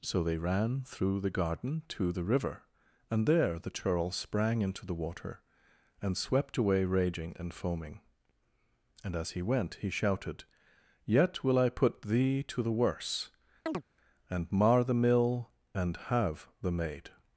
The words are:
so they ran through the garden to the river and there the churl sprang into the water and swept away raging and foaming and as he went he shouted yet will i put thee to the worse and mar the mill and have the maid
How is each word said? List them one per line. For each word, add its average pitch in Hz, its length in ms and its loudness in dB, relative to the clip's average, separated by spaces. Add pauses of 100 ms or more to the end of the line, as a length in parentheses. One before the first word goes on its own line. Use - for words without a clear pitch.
so - 220 0
they 82 140 0
ran 104 460 0
through 98 380 0
the 98 80 0
garden 92 600 -2
to 90 220 0
the 90 120 -2
river 101 400 0 (460)
and 110 180 0
there 135 320 2
the 90 100 -8
churl 90 420 0
sprang 110 500 -2
into 95 240 -4
the 90 100 -4
water 82 480 -8 (580)
and 95 160 -2
swept - 400 -2
away 98 280 4
raging 90 520 0
and 85 160 -6
foaming 82 480 -4 (1000)
and 90 120 -4
as 82 160 -4
he 90 100 -4
went 101 340 0
he 101 140 -4
shouted 92 560 -2 (600)
yet 151 380 2
will 127 160 4
i 127 100 4
put - 320 2
thee 131 420 2
to - 200 -4
the 113 80 0
worse - 580 -2 (1000)
and 87 220 -2
mar 113 320 6
the 123 100 0
mill 120 560 2 (240)
and 90 220 0
have 104 520 -2 (140)
the 90 100 0
maid 82 380 -4 (260)